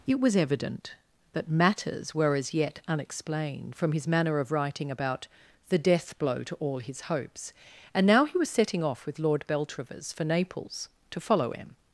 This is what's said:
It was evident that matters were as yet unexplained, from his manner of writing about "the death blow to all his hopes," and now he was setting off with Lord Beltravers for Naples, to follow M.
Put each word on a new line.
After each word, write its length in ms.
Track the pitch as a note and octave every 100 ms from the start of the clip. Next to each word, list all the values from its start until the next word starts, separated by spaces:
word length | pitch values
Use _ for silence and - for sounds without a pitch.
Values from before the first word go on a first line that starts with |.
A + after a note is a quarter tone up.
| -
It 120 | C4
was 160 | B3+
evident 600 | G3 D3 C#3 - - - - _ _ _
that 160 | D#3+ D#3
matters 640 | D#3+ F3+ G#3+ - - -
were 180 | D#3 D3+
as 200 | C#3+ C3
yet 280 | E3 D3 - -
unexplained, 880 | D#3 - - - D#3 D3+ B2+ A#2+
from 160 | - E3+
his 160 | D#3 E3
manner 320 | E3 E3 D3+
of 120 | B2+
writing 380 | D3+ C#3+ - C#3+
about 380 | C3+ C3+ B2+ - - - _ -
"the 80 | F3+
death 400 | F3+ E3+ - -
blow 260 | D3 B2
to 120 | B2 -
all 220 | D3 C3
his 240 | A#2+ C3
hopes," 500 | - D#3 A2+ - - _ - - -
and 120 | F#3+ F#3+
now 180 | A3+
he 140 | D4 F4+
was 120 | D#4
setting 320 | - G#3+ F3
off 240 | D#3 B2 -
with 140 | C#3+
Lord 240 | D#3 D3 -
Beltravers 680 | D3 D3+ - C3+ - -
for 100 | -
Naples, 640 | D#3 E3+ F3+ - - - - _ _
to 100 | -
follow 320 | - G3+ A#2+
M. 240 | - - A#2+ _